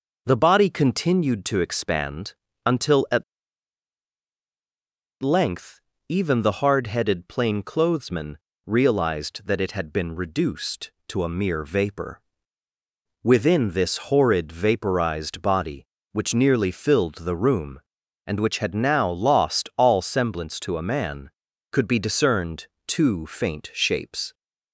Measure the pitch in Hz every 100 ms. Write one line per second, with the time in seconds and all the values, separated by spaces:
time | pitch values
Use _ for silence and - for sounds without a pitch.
0 | _ _ - 123 160 196 202 - 139 -
1 | 170 185 147 110 - 98 85 - - 78
2 | 71 73 101 _ _ _ 117 123 - 139
3 | - 120 - _ _ _ _ _ _ _
4 | _ _ _ _ _ _ _ _ _ _
5 | _ _ 135 175 143 90 - - _ _
6 | _ 175 165 123 107 95 143 139 117 117
7 | 107 90 - - 120 104 - - 165 165
8 | - 85 76 73 _ _ - 113 135 104
9 | 82 78 73 - 104 95 95 98 80 101
10 | 85 82 87 107 165 - - - - _
11 | - 98 85 87 98 80 73 98 101 -
12 | 69 69 _ _ _ _ _ _ _ _
13 | _ _ 113 120 135 175 110 87 87 -
14 | - 139 131 92 78 82 107 113 104 90
15 | 82 78 78 87 98 95 80 69 _ _
16 | _ 104 - 117 135 127 95 - - 135
17 | 85 78 85 85 120 110 71 65 _ _
18 | _ _ - 98 107 - 104 101 131 147
19 | 98 87 120 131 82 - - - 127 101
20 | - 135 120 87 80 - - 82 87 139
21 | 90 71 69 _ _ _ _ - 107 123
22 | 101 - 143 107 85 80 - _ - -
23 | 147 90 78 - 107 76 - - - 82
24 | - - - _ _ _ _